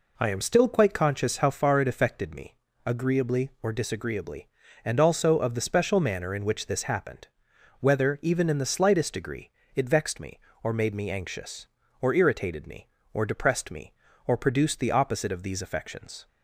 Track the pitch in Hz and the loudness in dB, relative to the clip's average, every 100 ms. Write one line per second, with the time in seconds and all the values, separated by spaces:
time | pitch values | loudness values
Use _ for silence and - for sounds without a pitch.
0 | _ _ 110 95 - 233 247 - 208 - | _ _ -2 -2 2 4 4 4 2 4
1 | 151 135 123 - 139 - 143 139 131 - | 0 2 -4 0 -2 2 2 4 2 0
2 | 123 - 85 73 65 _ _ _ - 120 | -2 -2 -10 -10 -16 _ _ _ -6 -2
3 | 131 131 123 127 135 _ 117 110 107 107 | 0 0 2 0 -2 _ -6 -4 -4 -4
4 | 117 104 85 71 - _ - - 110 120 | -4 -4 -6 -12 -14 _ -20 -10 -2 4
5 | 160 160 160 160 123 117 - 175 170 196 | 4 4 2 2 0 -2 0 0 2 2
6 | 135 92 90 101 101 107 - 95 - 98 | 2 -2 -4 -2 -2 -2 -4 -6 -4 -6
7 | - - - _ _ _ _ _ 131 139 | -6 -18 -20 _ _ _ _ _ 2 4
8 | 135 143 165 175 170 147 131 - 190 185 | 2 0 -2 2 2 0 -2 2 4 4
9 | - - 80 67 - _ _ - 123 156 | 0 -6 -8 -12 -14 _ _ -4 2 2
10 | - - 67 - _ _ 117 113 110 101 | 0 -10 -12 -16 _ _ -2 0 0 -2
11 | 101 98 87 - - - - _ _ _ | -4 -6 -6 -10 -12 -16 -18 _ _ _
12 | 127 139 170 110 92 78 - 55 _ _ | 0 4 4 2 -4 -6 -12 -18 _ _
13 | _ - 107 - 139 120 - 80 - _ | _ -2 -2 2 0 0 -6 -12 -14 _
14 | _ _ - 120 143 127 151 - 120 123 | _ _ -2 0 2 2 0 0 0 0
15 | 139 107 101 90 95 92 92 - - - | 0 -2 -4 -6 -6 -8 -6 -8 -8 -16
16 | - - - _ | -16 -20 -20 _